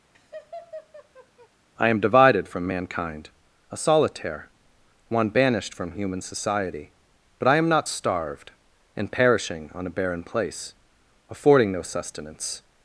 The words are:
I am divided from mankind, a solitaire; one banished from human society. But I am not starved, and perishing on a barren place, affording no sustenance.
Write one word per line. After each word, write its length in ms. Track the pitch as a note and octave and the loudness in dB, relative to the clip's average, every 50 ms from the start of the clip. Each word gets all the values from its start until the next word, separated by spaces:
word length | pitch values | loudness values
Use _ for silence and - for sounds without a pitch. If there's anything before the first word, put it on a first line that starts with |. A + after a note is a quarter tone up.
| _ _ _ _ _ _ D5+ D#5 D5 _ E5+ E5+ E5+ E5 D#5+ D#5 D#5 _ - D5+ - _ _ B4+ A#4+ _ _ _ A#4 _ _ _ _ _ _ - | _ _ _ _ _ _ -18 -18 -16 _ -18 -18 -16 _ -16 -16 -16 _ -20 -20 -20 _ _ -20 -20 _ _ _ -20 _ _ _ _ _ _ -2
I 100 | A2+ A2+ | 0 0
am 120 | A2+ G#2 | 2 0
divided 480 | G2+ G#2+ G#2 C3 C3+ C3 A2+ F#2+ D#2+ - | 0 4 6 8 8 8 6 4 -2 -4
from 220 | - F#2 F2 | -8 -6 -6
mankind, 640 | F2+ F#2 F2+ F2+ - - - E2+ E2 D#2 D2+ D2+ - _ _ _ _ _ _ _ _ | -4 -4 -6 -6 -6 -8 -8 -8 -8 -10 -12 -16 -18 _ _ _ _ _ _ _ _
a 60 | - | -14
solitaire; 760 | - - E3 D#3 D#3 C3+ - - - - F2 D#2 D2+ - _ _ _ _ _ _ _ _ _ _ _ _ _ | -4 0 2 4 4 4 2 -2 -8 -10 -10 -10 -10 -14 _ _ _ _ _ _ _ _ _ _ _ _ _
one 200 | A2+ A2+ A2+ G#2 | 0 0 0 2
banished 440 | G#2 B2+ C3+ C3 A#2+ G2 - - - | 4 4 4 4 2 0 -4 -8 -10
from 200 | - F#2 E2+ E2 | -8 -10 -8 -6
human 280 | G#2+ G2+ F#2+ F#2 F#2 | -6 -6 -4 -6 -6
society. 720 | - - G2 - - A2+ G2+ G#2 F#2+ F2+ D#2+ D2+ D#2 - _ _ _ _ _ _ _ _ _ _ | -8 -10 -12 -6 -2 -2 0 0 -2 -4 -6 -10 -14 -14 _ _ _ _ _ _ _ _ _ _
But 80 | A2 | 2
I 100 | B2+ C#3+ | 4 4
am 100 | D#3+ D#3+ | 4 4
not 220 | E3 E3 D3+ - | 2 2 0 0
starved, 640 | - - - - A2+ F#2+ F2 D#2+ D2 C#2+ - - - _ _ _ _ _ _ _ _ _ | -2 -10 -4 -2 -2 -2 0 -2 -6 -8 -12 -16 -20 _ _ _ _ _ _ _ _ _
and 120 | A2 G#2 F#2+ | -8 -8 -6
perishing 640 | - - B2+ B2 A#2 G2+ - - F2 D#2+ D#2 D2+ - | 0 2 4 4 4 2 0 -6 -10 -10 -12 -14 -10
on 140 | F2 F#2 | -10 -10
a 80 | F2+ E2 | -6 -4
barren 300 | G#2 F#2+ F2+ F2 E2+ E2+ | -4 -4 -4 -4 -6 -10
place, 500 | - - A#2 G2+ D#2+ - - - - _ _ _ _ _ _ _ _ _ _ _ _ | -6 -4 -4 -4 -4 -6 -12 -16 -16 _ _ _ _ _ _ _ _ _ _ _ _
affording 420 | - - - D3 C#3+ C3+ A2+ G2 | -18 2 6 6 8 8 6 4
no 100 | F#2+ F2 | 0 -6
sustenance. 840 | E2 - - F2 F2 - - - D2+ D2+ D#2+ - - - - - _ _ _ _ | -8 -6 -8 -8 -8 -8 -14 -14 -14 -14 -14 -10 -10 -10 -10 -12 _ _ _ _